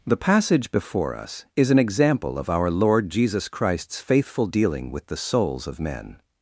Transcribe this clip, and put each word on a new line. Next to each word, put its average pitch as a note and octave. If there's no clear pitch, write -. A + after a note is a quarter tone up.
The A#2
passage F#3
before E2
us A1
is C3
an C3+
example G#2+
of C#2+
our F2
Lord G#2+
Jesus G#2
Christ's -
faithful C3
dealing D#2+
with C#2+
the D#2+
souls D#2
of D2
men. A1+